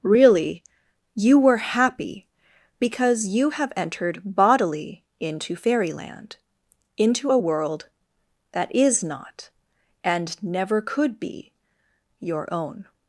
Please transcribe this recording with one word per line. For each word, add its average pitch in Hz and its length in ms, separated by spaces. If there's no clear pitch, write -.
Really 190 600
you 240 240
were 262 180
happy 226 680
because 240 480
you 247 240
have 285 240
entered 170 480
bodily 190 800
into 156 360
Fairyland, 214 840
into 240 360
a 262 80
world 156 520
that - 240
is 262 280
not, - 460
and 175 400
never 196 380
could 254 380
be - 340
your 160 340
own. 170 320